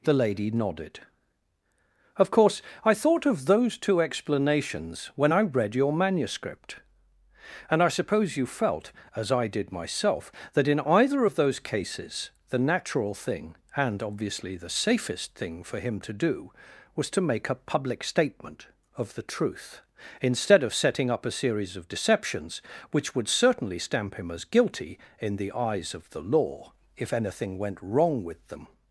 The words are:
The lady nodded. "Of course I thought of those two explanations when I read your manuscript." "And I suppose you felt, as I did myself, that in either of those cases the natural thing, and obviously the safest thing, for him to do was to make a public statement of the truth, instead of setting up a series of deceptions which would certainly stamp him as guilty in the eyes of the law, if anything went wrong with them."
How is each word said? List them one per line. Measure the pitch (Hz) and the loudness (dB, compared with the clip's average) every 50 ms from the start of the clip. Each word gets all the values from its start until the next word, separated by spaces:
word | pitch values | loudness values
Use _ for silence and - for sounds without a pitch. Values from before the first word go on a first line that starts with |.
| - | 4
The | 160 147 | 4 4
lady | 135 120 107 101 98 104 107 | 4 4 2 0 -2 -2 -2
nodded. | 110 117 110 98 82 76 78 73 - - - _ _ _ _ _ _ _ _ _ _ _ _ _ _ _ _ _ _ _ _ _ _ | 0 0 0 -2 -4 -6 -12 -12 -14 -20 -20 _ _ _ _ _ _ _ _ _ _ _ _ _ _ _ _ _ _ _ _ _ _
"Of | - 190 - | 2 2 6
course | - 226 214 202 - - - - - - - | 8 6 6 6 4 0 -10 -16 -20 0 2
I | 220 214 | 2 2
thought | 214 - 302 330 330 - | 4 4 4 4 4 4
of | 285 226 143 127 | 2 2 2 4
those | 135 196 226 247 226 - | 4 6 6 6 2 0
two | - - - 190 170 | -2 0 2 4 4
explanations | 160 156 - - - - 147 139 139 147 147 151 139 - - - 80 - - - - - _ | 2 0 -2 -8 -2 0 2 2 4 4 4 2 0 -2 -6 -6 -8 -8 -10 -10 -14 -12 _
when | - 143 151 | 2 2 4
I | 160 190 | 4 4
read | 220 180 127 131 110 104 110 | 2 2 2 0 0 2 2
your | 127 139 143 | 2 2 2
manuscript." | 151 165 185 196 190 170 120 98 - - - 85 - _ - - - - _ _ _ _ _ _ _ _ _ _ _ _ - - - - - - | 2 0 0 0 0 0 -2 -2 -4 -8 -8 -10 -12 _ -16 -18 -18 -18 _ _ _ _ _ _ _ _ _ _ _ _ -20 -20 -20 -20 -2 0
"And | 160 160 175 | 2 4 4
I | 165 | 4
suppose | - - 170 - 208 214 214 160 - | 2 0 0 2 2 2 2 0 0
you | 135 127 | -2 -4
felt, | - - - 233 185 90 78 - - - - - - - | -4 -2 -2 -2 0 0 -4 -8 -14 -20 -20 -20 -12 -8
as | 117 110 98 | -6 -2 0
I | 131 120 117 107 | 0 0 0 0
did | 101 107 95 - 92 | -2 -4 -4 -4 -6
myself, | 87 82 - - - - 208 - - - - - - - - _ | -8 -8 -6 -6 0 0 0 0 0 -6 -14 -18 -18 -20 0 _
that | 147 139 147 | 2 4 4
in | 143 151 | 2 2
either | 139 - 165 202 247 254 285 277 240 | 4 6 6 6 6 6 4 2 2
of | 196 - | 2 4
those | - 147 139 135 - | 4 2 2 2 -2
cases | _ - - 104 87 - - - - - - - - - _ _ _ _ | _ -4 -4 -2 -2 -4 -8 -10 -12 -10 -10 -10 -10 -12 _ _ _ _
the | - 123 | -2 0
natural | 127 143 175 185 - - - 143 107 101 101 | 2 2 0 -2 -4 -2 -2 -2 -2 -2 -6
thing, | - - 135 104 78 - 80 - _ _ _ - | -6 -6 -6 -6 -6 -8 -14 -18 _ _ _ -2
and | 143 139 123 104 101 117 | -2 0 0 0 -2 -4
obviously | 104 101 101 107 101 - - - 90 95 | -6 -4 -4 -4 -4 -4 -6 -8 -8 -10
the | 85 85 82 | -10 -10 -6
safest | - - - 208 247 220 - - 92 - - - _ | -4 -2 2 2 2 0 0 -4 -6 -6 -8 -12 _
thing, | - - 85 80 87 87 | -8 -8 -8 -6 -10 -10
for | - - 104 | -8 -8 -6
him | 90 123 110 95 | -4 -4 -4 -4
to | - - 107 | -6 -10 -4
do | 101 170 165 - - 151 - _ - - - - - - _ _ | -2 0 0 0 -2 -6 -16 _ -20 -20 -20 -20 -20 -20 _ _
was | - 143 - | -6 -4 -2
to | - 202 185 151 | 0 0 0 2
make | 120 107 - - | 0 -2 -2 -4
a | 131 | -6
public | - _ - - 151 135 127 117 - - | -6 _ -2 -2 -2 -2 -2 -6 -4 -6
statement | - - - 160 127 - _ - - 78 - - - _ _ _ _ _ | -2 0 0 0 0 -4 _ -18 -16 -16 -18 -20 -20 _ _ _ _ _
of | - 117 - - | -6 -6 -6 -6
the | - - | -12 -10
truth, | - - - 165 127 - - - - - - _ _ _ - - - - - | -10 -4 -2 -2 -2 -2 -6 -16 -18 -20 -20 _ _ _ -20 -20 -20 -8 -2
instead | - 127 123 - - - 202 185 135 | 0 0 0 0 6 8 8 8 8
of | 107 - | 0 -2
setting | - - 139 - - 135 123 | 2 0 0 2 2 0 0
up | 120 - - | -2 -2 -2
a | 123 - - | -6 -6 -2
series | - 123 110 104 101 90 92 | -2 0 0 0 -4 -6 -8
of | 95 85 _ | -14 -12 _
deceptions | - - - - 220 - - - - 87 76 - - - _ - - - - _ | -10 -4 2 2 2 4 2 -6 -6 -6 -8 -10 -14 -14 _ -18 -18 -18 -12 _
which | - 151 - - - | -2 -2 -2 0 -4
would | 131 107 - | -4 -2 0
certainly | - - 240 254 247 - 127 98 90 82 | 0 4 4 4 4 2 -4 -6 -4 -6
stamp | - - - 120 104 98 - - | -4 -4 -2 -2 -2 -4 -8 -8
him | 95 85 | -8 -8
as | 85 85 - | -8 -10 -10
guilty | _ - 233 240 196 - - 87 80 - _ - - _ _ | _ 4 4 4 4 -2 -8 -12 -12 -12 _ -20 -20 _ _
in | 117 104 101 | -4 -4 -4
the | 98 101 98 - | -4 -6 -6 -4
eyes | 120 123 110 107 95 82 - - | -4 -2 -2 -2 -4 -6 -8 -12
of | 85 - _ | -12 -14 _
the | - 80 | -12 -10
law, | 76 98 117 120 127 71 69 - - - _ _ _ _ _ | -4 2 2 2 2 0 -6 -12 -16 -20 _ _ _ _ _
if | - 123 - | -10 -6 -4
anything | 135 117 110 98 - - 123 98 92 | -2 -2 -2 -4 -4 -6 -6 -6 -6
went | 92 104 104 95 - | -6 -6 -6 -6 -8
wrong | - 92 107 135 165 175 151 120 90 | -8 -2 2 2 2 2 0 -2 -4
with | 82 82 - _ - | -8 -10 -12 _ -16
them." | - 76 80 - _ _ _ _ | -14 -14 -14 -20 _ _ _ _